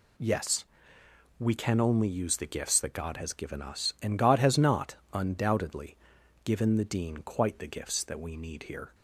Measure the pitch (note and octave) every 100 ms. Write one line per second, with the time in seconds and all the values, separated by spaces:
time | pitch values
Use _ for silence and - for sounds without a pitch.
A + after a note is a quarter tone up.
0 | _ _ A2+ G2+ - - - _ - -
1 | - - _ _ A#2 A2+ A#2 A2+ A#2 A2+
2 | G#2 F2+ F2 - D#2+ D2+ - - D2+ -
3 | E2 D#2 D#2+ - D2 C#2+ C#2 - - -
4 | G#2 G#2 A#2+ C3 C3+ C#3 D3+ A2 - -
5 | _ G2 F#2+ F2+ G#2 G#2+ E2+ C#2+ D2 -
6 | - _ _ _ - G#2+ A2 A2 G#2 G2
7 | E2+ D#2 - - A2 - D2+ - - -
8 | - D2+ E2 D#2+ E2 D2+ - C#2+ - _